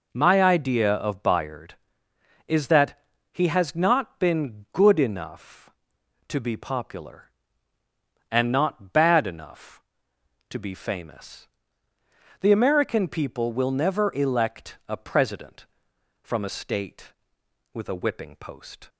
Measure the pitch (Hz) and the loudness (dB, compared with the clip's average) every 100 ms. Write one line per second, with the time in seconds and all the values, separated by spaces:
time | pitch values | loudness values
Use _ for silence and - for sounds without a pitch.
0 | _ 123 156 190 185 180 131 120 104 101 | _ 2 4 6 4 2 0 2 2 2
1 | 107 98 101 90 78 76 80 - _ _ | -2 -2 0 0 -2 -12 -20 -20 _ _
2 | _ _ _ _ _ 156 135 156 143 - | _ _ _ _ _ -2 4 4 4 -4
3 | _ _ _ - 175 175 165 165 185 254 | _ _ _ -2 0 0 -2 0 0 0
4 | 226 _ 175 165 139 107 - - 208 165 | -2 _ 0 0 -4 -8 -10 4 4 6
5 | 123 95 82 82 - - - _ _ _ | 0 -2 -10 -14 -20 -20 -20 _ _ _
6 | _ _ _ 143 117 110 - 131 - 90 | _ _ _ -6 -4 -6 -6 -6 -6 -12
7 | 71 - _ _ _ _ _ _ _ _ | -12 -18 _ _ _ _ _ _ _ _
8 | _ _ _ 117 120 131 151 - 95 156 | _ _ _ 0 2 0 0 -4 -2 2
9 | 165 170 107 82 76 - - - _ _ | 4 4 0 -10 -16 -18 -20 -20 _ _
10 | _ _ _ _ _ 120 98 92 - 95 | _ _ _ _ _ -8 -8 -8 -6 -8
11 | 80 71 - - _ _ _ _ _ _ | -10 -18 -20 -20 _ _ _ _ _ _
12 | _ _ _ - 202 208 254 302 277 226 | _ _ _ -2 2 4 4 2 0 -2
13 | 185 - 139 - 120 117 131 135 165 190 | -2 -2 -4 -2 -2 0 -2 0 -2 0
14 | 208 139 139 120 113 - - - - 107 | -2 0 0 0 -2 -4 -20 -20 -10 -10
15 | - 156 123 101 69 - - _ _ _ | -2 0 0 -4 -14 -20 -20 _ _ _
16 | _ _ _ 113 98 - - 104 101 - | _ _ _ -4 -4 -8 -6 -6 -6 -14
17 | - _ _ _ _ _ _ 120 104 92 | -20 _ _ _ _ _ _ -10 -8 -4
18 | 113 - 76 76 - 69 - - - | -4 -6 -16 -14 -18 -16 -20 -20 -20